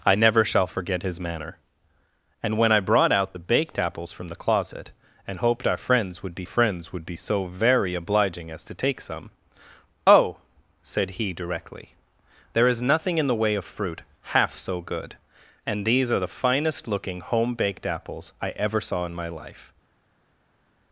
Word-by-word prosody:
I 95 Hz, -, +6 dB
never 110 Hz, +1 st, +6 dB
shall 100 Hz, -4 st, +2 dB
forget 90 Hz, -1 st, -3 dB
his 90 Hz, -3 st, -4 dB
manner. 80 Hz, -2 st, -7 dB, 0.8 s
And 110 Hz, -1 st, -1 dB
when 115 Hz, 0 st, +5 dB
I 110 Hz, -, +7 dB
brought 110 Hz, +4 st, +4 dB
out 95 Hz, -1 st, +2 dB
the 90 Hz, -, -10 dB
baked 120 Hz, -, 0 dB
apples 85 Hz, -1 st, -3 dB
from 90 Hz, -3 st, -10 dB
the 85 Hz, -, -9 dB
closet, -, -, -1 dB, 0.3 s
and 95 Hz, -3 st, -7 dB
hoped 120 Hz, +2 st, +1 dB
our -, -, +3 dB
friends 105 Hz, -9 st, 0 dB
would 90 Hz, -3 st, -7 dB
be 90 Hz, -1 st, -8 dB
friends 95 Hz, -4 st, 0 dB
would 85 Hz, -3 st, -7 dB
be 85 Hz, -1 st, -8 dB
so 100 Hz, 0 st, -1 dB
very 95 Hz, 0 st, +2 dB
obliging 90 Hz, -2 st, 0 dB
as 80 Hz, -, -9 dB
to -, -, -10 dB
take -, -, -1 dB
some, -, -, -8 dB, 0.8 s
'Oh!' -, -, +8 dB, 0.5 s
said 95 Hz, -, -2 dB
he 95 Hz, 0 st, -3 dB
directly, 90 Hz, +1 st, -8 dB, 0.6 s
'there 120 Hz, +2 st, +5 dB
is 120 Hz, -1 st, 0 dB
nothing 160 Hz, +6 st, +2 dB
in 155 Hz, -3 st, +2 dB
the 120 Hz, -4 st, +1 dB
way 105 Hz, -1 st, +3 dB
of 100 Hz, -4 st, -3 dB
fruit 90 Hz, -6 st, -6 dB, 0.3 s
half -, -, +5 dB
so 90 Hz, -2 st, -3 dB
good, -, -, -7 dB, 0.5 s
and 105 Hz, 0 st, -3 dB
these 125 Hz, +1 st, +3 dB
are -, -, +3 dB
the -, -, -5 dB
finest 135 Hz, +3 st, +1 dB
looking 95 Hz, -4 st, -4 dB
home 115 Hz, +5 st, 0 dB
baked 100 Hz, -5 st, -2 dB
apples -, -, -6 dB
I -, -, -1 dB
ever 105 Hz, +1 st, -1 dB
saw 90 Hz, -4 st, -2 dB
in 85 Hz, -, -9 dB
my 85 Hz, -1 st, -5 dB
life. 80 Hz, -2 st, -13 dB
100 Hz, 180 wpm, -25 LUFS, 90-115 Hz, 0.8 s, Oh